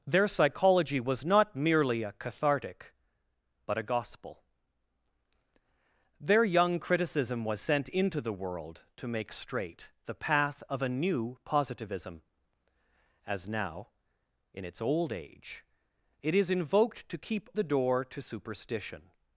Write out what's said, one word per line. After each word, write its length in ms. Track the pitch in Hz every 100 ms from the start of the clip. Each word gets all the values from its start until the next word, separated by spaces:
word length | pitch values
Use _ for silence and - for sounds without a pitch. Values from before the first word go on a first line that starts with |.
Their 220 | - 175 202
psychology 720 | - 147 - 190 180 147 143
was 240 | 120 131
not 320 | 156 208 208
merely 460 | 135 156 160 135 117
a 120 | 104
cathartic, 840 | - 123 - 151 139 101 - - _ _ _ _ _ _ _ -
but 100 | 107
a 60 |
gospel. 600 | 107 120 117 - 80 71 _ _ _ _ _ _ _ _ _ _ _ _ _ _ _ _ _ _
Their 240 | 147 214
young 360 | 226 175 175 175
criticism 680 | - 175 170 151 120 120
was 160 | 110 107
sent 260 | - 147 131
into 300 | 185 190 156
the 140 | 113
world 480 | 98 92 87 78 82 _ -
to 100 | 120
make 240 | 117 104
straight 600 | - - 123 90 - - _
the 100 | -
path 480 | 110 - 147 143 143 -
of 120 | 131
a 80 | 131
new 480 | 127 180 147 117 127
positivism, 800 | - 147 139 113 104 95 92 82 _ _ _ _ _ _ _ _ _ _ -
as 200 | 101 92
now, 420 | 110 95 82 - _ _ _ _ _ _
in 120 | -
its 160 | 90 -
old 320 | 113 156 165
age, 520 | 98 73 - - - _ _ _ _ _ _
it 120 | 151
is 140 | 185 175
invoked 580 | 185 147 202 226 - -
to 80 | 165
keep 320 | - 214 -
the 100 | 214
door 400 | 160 139 127 127
to 180 | 131 -
superstition. 880 | - 110 113 104 - 110 - 78 85 _ _